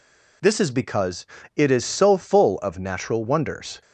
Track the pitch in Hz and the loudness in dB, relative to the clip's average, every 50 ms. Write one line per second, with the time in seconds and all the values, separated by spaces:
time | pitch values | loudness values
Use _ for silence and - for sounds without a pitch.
0 | _ _ _ _ _ _ _ _ - 202 214 - 208 143 113 135 107 - - 110 | _ _ _ _ _ _ _ _ 0 0 2 2 -2 0 0 -4 -4 -2 -4 -2
1 | 95 92 90 - - _ - - - - _ - 147 135 131 120 - - - - | -2 -2 -4 -8 -14 _ -20 -20 -20 -8 _ 0 2 4 2 0 0 -4 0 2
2 | 196 202 202 180 - - - 202 185 117 95 - - 101 87 95 92 95 92 90 | 4 4 4 2 0 2 4 4 4 4 0 -2 -6 -6 -6 -6 -8 -8 -8 -8
3 | - - 117 113 113 107 143 165 139 98 82 - - - - - _ _ | -6 -6 -4 -4 -2 -2 -2 -2 -2 -4 -8 -10 -14 -16 -18 -18 _ _